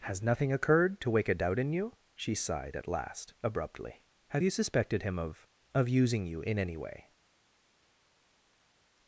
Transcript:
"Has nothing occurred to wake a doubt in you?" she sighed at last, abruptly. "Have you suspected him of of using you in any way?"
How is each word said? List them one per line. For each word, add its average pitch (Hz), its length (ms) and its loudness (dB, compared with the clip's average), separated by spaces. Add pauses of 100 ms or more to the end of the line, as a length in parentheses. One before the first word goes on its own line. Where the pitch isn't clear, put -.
"Has 98 200 -6
nothing 120 300 2
occurred 165 500 4
to - 80 0
wake 110 200 4
a 95 60 4
doubt 90 240 0
in 139 140 -2
you?" 202 220 -4 (200)
she - 200 -4
sighed 69 400 -4
at - 120 -6
last, - 460 -6 (100)
abruptly. 76 600 -6 (240)
"Have 147 140 0
you 185 80 2
suspected 123 540 0
him 90 160 -2
of 80 280 -6 (280)
of 127 140 4
using 120 360 4
you 82 160 -6
in 107 160 0
any 87 200 -2
way?" - 320 -10 (2000)